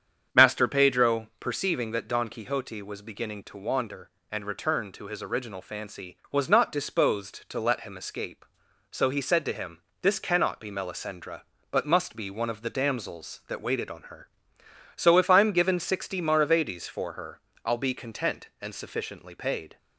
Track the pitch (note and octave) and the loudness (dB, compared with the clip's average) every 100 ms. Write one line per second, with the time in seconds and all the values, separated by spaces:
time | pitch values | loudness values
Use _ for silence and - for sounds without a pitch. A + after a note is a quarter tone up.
0 | _ _ _ - B2+ - B2 C#3 C#3 B2 | _ _ _ 8 8 8 2 6 4 6
1 | A#2+ A2+ G#2+ _ B2+ - F#3+ C#3+ A2+ A2+ | 4 4 -2 _ -6 -2 0 0 0 -2
2 | G#2+ A#2+ A#2 - G#2 C#3 B2+ A2 G2+ G2+ | 0 -2 -2 -6 -4 -4 -4 -10 -8 -10
3 | G#2 G#2 A2 G#2 - G#2 G2+ C3 A2+ F#2+ | -10 -8 -6 -6 -10 -8 -2 -2 -2 -10
4 | F2+ _ _ G#2+ G#2 G2+ D#3+ D3 G#2 - | -16 _ _ -6 -6 -4 -2 -2 -4 -10
5 | G2+ G#2 G2 A#2+ A#2+ G2 - G#2 G#2+ - | -10 -8 -4 -4 -4 -12 -10 -10 -8 -12
6 | F#2 - _ C#3 C3+ G#3+ A#3 D3 - - | -14 -16 _ -2 4 2 4 -4 -2 2
7 | C#3+ G#2 G2 - - B2 A2 B2 G#2+ F#2+ | 2 2 -6 -16 -8 -2 0 0 -4 -10
8 | - - G2 - - _ _ _ _ - | -10 -8 -8 -10 -20 _ _ _ _ 0
9 | C3 C#3+ - E3+ D#3+ A2 F2+ E2+ _ _ | 0 0 2 0 0 -6 -8 -10 _ _
10 | F#3 - - F3+ C#3 - G#2+ G2 F#2 F2 | 0 0 0 2 2 0 -6 -4 -4 -6
11 | G#2 F#2 F2+ E2+ _ _ _ C3+ C#3+ F3 | -8 -8 -10 -12 _ _ _ -2 2 0
12 | - A2+ G2 G2+ A#2 G#2 A2 - C#3+ C3 | 0 -8 -8 -4 -4 -2 -4 -2 0 -2
13 | G2+ E2+ - - - A2 A#2 B2+ G#2 E2 | -6 -12 -14 -16 -10 -6 -2 -2 -4 -10
14 | - D#2+ - _ _ _ - - - - | -14 -18 -18 _ _ _ -20 -20 -20 2
15 | E3+ F3 F3+ F#3 G#3+ F3 F3+ F3+ - F#3 | 6 6 8 6 6 4 2 0 0 -4
16 | - F#3+ D#3+ D#3 D3 E3 C3+ F2 - - | -2 -4 2 2 4 2 2 -6 -8 -6
17 | F2+ F2 D#2+ - _ _ - A#2+ C3+ B2+ | -6 -6 -12 -12 _ _ -2 0 0 -2
18 | A#2 A2 E3 F#2 - _ G#2+ - - A#2+ | -10 -4 -4 -4 -14 _ -12 -10 -6 -6
19 | - F#2+ F2+ F2+ C3 A#2+ D#2+ - _ | -6 -12 -14 -8 -4 -4 -8 -20 _